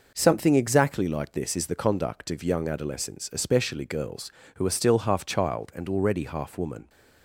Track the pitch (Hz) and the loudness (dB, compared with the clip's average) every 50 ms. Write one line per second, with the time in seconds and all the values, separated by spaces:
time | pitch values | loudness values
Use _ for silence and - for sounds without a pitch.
0 | _ _ _ - - 170 156 - - 165 147 135 120 117 120 147 139 131 - - | _ _ _ 4 4 4 4 6 4 6 6 6 4 4 4 4 4 4 0 -2
1 | 95 87 76 73 73 - _ - 65 - - 90 82 - 90 - - 110 104 92 | -2 -2 -2 -4 -4 -4 _ -6 -6 -4 -4 -4 -4 -4 -6 0 0 0 2 2
2 | 73 62 57 _ - - 85 69 80 87 87 82 82 80 78 73 76 73 67 - | -2 -4 -6 _ -8 -10 -8 -4 -2 0 0 0 0 -4 -4 -4 -4 -6 -6 -6
3 | - - 50 - - - - - - - 127 123 120 - - 73 69 - - 78 | -8 -10 -10 -12 -12 -8 -6 -6 0 2 2 2 2 0 -6 -8 -8 -6 -4 -6
4 | 69 52 50 50 - - _ - - - _ - 92 92 - - - 120 113 113 | -4 -6 -8 -12 -14 -16 _ -20 -20 -20 _ -2 -2 0 0 4 4 4 4 6
5 | 101 110 98 90 - - - 107 92 78 60 55 55 - - - 87 95 95 98 | 4 2 2 2 0 -2 0 0 0 0 -2 -4 -8 -10 -10 -8 -6 -2 0 2
6 | 95 104 104 90 73 - 82 78 71 - - - 87 78 64 53 53 _ _ _ | 2 2 0 0 -4 -4 -4 -6 -6 -6 -6 -6 -6 -6 -6 -10 -14 _ _ _
7 | _ _ _ _ | _ _ _ _